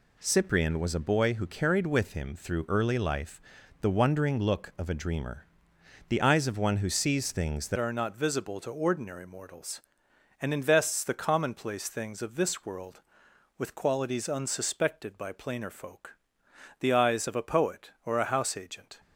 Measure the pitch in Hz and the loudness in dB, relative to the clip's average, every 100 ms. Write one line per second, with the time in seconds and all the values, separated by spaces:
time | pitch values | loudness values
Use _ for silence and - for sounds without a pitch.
0 | _ _ - 190 190 92 80 82 85 82 | _ _ 2 2 4 4 4 2 0 0
1 | 76 107 113 117 90 - 151 190 170 143 | 2 4 4 0 -6 -2 2 2 2 2
2 | 98 80 67 85 - 82 80 104 117 123 | 0 -6 -8 -10 -2 -2 2 2 2 2
3 | 92 73 - - - - - - 107 95 | 0 -2 -6 -14 -20 -20 -20 -2 0 4
4 | 127 151 147 135 104 95 - - 85 78 | 4 4 0 2 0 0 -4 -8 -4 -2
5 | 87 82 62 60 - _ _ _ - - | -2 -2 -4 -10 -16 _ _ _ -20 -20
6 | - 117 131 156 131 104 104 101 98 - | -2 2 4 4 2 0 0 2 0 0
7 | 147 139 - - 80 73 - - 117 117 | 0 0 -2 -2 -2 -2 -2 -2 -2 -2
8 | 113 101 151 139 107 98 - 143 160 165 | -4 -2 0 0 -4 -10 -8 -2 0 0
9 | 104 90 92 92 92 85 - - _ _ | -4 -10 -14 -16 -16 -14 -12 -12 _ _
10 | _ _ _ _ 139 147 131 156 156 - | _ _ _ _ -2 0 6 6 6 -4
11 | - 123 - 156 147 110 113 104 - - | -4 -2 2 2 0 -4 -6 -6 -6 -8
12 | 110 104 117 127 180 - 110 92 92 - | -8 -8 -8 -2 -2 -2 -8 -10 -10 -16
13 | _ _ _ _ _ - 123 - 147 135 | _ _ _ _ _ -8 -8 0 0 2
14 | 131 123 113 139 135 - 117 - 160 - | 0 -2 -2 -4 -4 -4 -4 0 0 0
15 | 107 - 98 - - 123 101 - 87 90 | -14 -8 -10 -8 -8 -6 -8 -10 -16 -16
16 | - - _ _ _ - - - 131 123 | -20 -20 _ _ _ -20 -20 -2 4 6
17 | 120 117 - 120 - 160 113 - - _ | 6 4 -2 -4 2 2 2 -2 -20 _
18 | - 117 113 131 127 101 90 - _ - | -2 0 2 0 -2 -6 -10 -16 _ -20
19 | _ | _